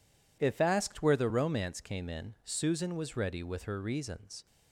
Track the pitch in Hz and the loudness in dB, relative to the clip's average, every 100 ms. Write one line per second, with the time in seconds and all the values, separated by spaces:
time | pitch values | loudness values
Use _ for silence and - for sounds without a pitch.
0 | _ _ _ _ 139 - 165 196 - - | _ _ _ _ 0 4 2 4 0 2
1 | 156 139 120 117 156 135 92 - - 95 | 4 6 4 4 2 2 -2 -4 -6 -4
2 | 87 82 95 - - - 151 165 180 170 | -4 -6 -8 -12 -8 -2 0 0 -2 -4
3 | 151 123 95 87 85 90 - 101 101 139 | -4 -2 -2 -2 -4 -4 -4 -4 -2 -4
4 | 127 85 104 - - _ _ | -4 -10 -12 -16 -16 _ _